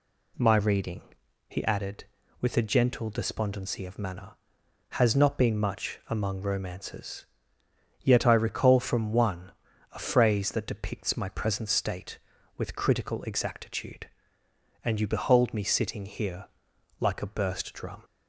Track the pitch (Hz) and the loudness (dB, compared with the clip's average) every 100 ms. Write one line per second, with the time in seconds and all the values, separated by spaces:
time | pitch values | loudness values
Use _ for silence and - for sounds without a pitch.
0 | _ _ _ - 120 107 104 101 95 87 | _ _ _ 2 6 6 4 0 -2 -8
1 | - _ _ _ _ - - 101 101 104 | -12 _ _ _ _ -2 0 -2 -4 -8
2 | - _ _ _ 123 - 110 123 120 - | -18 _ _ _ 0 0 2 2 2 -2
3 | 110 104 - - 104 101 95 - 92 - | -6 -4 -6 -4 -4 -4 -8 -8 -10 -6
4 | 98 90 - - _ _ _ _ _ - | -8 -8 -14 -20 _ _ _ _ _ 0
5 | 123 127 143 - 120 107 104 90 - - | 2 4 2 4 2 2 -2 -2 -10 -12
6 | - 110 98 95 101 98 95 92 - - | -6 -2 -2 -2 -2 -2 -4 -8 -10 -12
7 | - - - _ _ _ _ _ _ _ | -12 -14 -18 _ _ _ _ _ _ _
8 | - 120 123 113 110 - 131 127 - 120 | 4 6 6 4 2 4 6 6 4 -2
9 | 107 113 113 87 90 _ _ _ _ - | 2 2 2 0 -12 _ _ _ _ -12
10 | - 131 113 104 98 113 107 107 - - | 0 4 6 4 0 -4 -4 -6 -6 -4
11 | - - 95 - 113 - 107 - - 92 | -4 -4 -4 -2 -2 -2 -2 -2 -2 -6
12 | - - _ _ _ - 113 - - 123 | -10 -18 _ _ _ -8 -6 0 2 2
13 | - 113 - 101 98 - - - - - | 0 -6 -4 -4 -4 -8 -10 -8 -10 -14
14 | - _ _ _ _ _ _ _ 120 107 | -18 _ _ _ _ _ _ _ -4 -2
15 | 107 104 - 127 123 107 101 - 113 110 | -2 -2 4 6 6 -2 -2 -2 -2 -4
16 | 98 - 101 90 - _ _ _ _ _ | -10 -6 -6 -6 -14 _ _ _ _ _
17 | 107 - 98 - 95 92 - - 90 95 | -2 -2 -6 -2 -2 -2 -10 -10 -12 -12
18 | - _ | -18 _